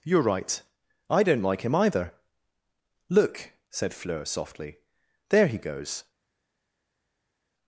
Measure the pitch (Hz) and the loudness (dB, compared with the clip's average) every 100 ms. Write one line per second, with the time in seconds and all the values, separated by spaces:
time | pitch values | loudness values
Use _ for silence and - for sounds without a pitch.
0 | 156 180 113 95 - - _ _ _ _ | 4 4 4 0 -4 -8 _ _ _ _
1 | _ 170 190 131 95 95 117 156 214 92 | _ 2 4 2 2 0 0 2 2 0
2 | 87 _ _ _ _ _ _ _ _ _ | -4 _ _ _ _ _ _ _ _ _
3 | _ 190 180 - - _ _ - 95 - | _ 2 2 -4 -18 _ _ -6 -6 -6
4 | 90 80 73 - 78 - 76 - _ _ | -8 -6 -6 -8 -8 -10 -14 -14 _ _
5 | _ _ _ 202 180 104 80 69 71 - | _ _ _ 2 4 0 -6 -8 -8 -10
6 | - _ _ _ _ _ _ _ _ _ | -12 _ _ _ _ _ _ _ _ _
7 | _ _ _ _ _ _ | _ _ _ _ _ _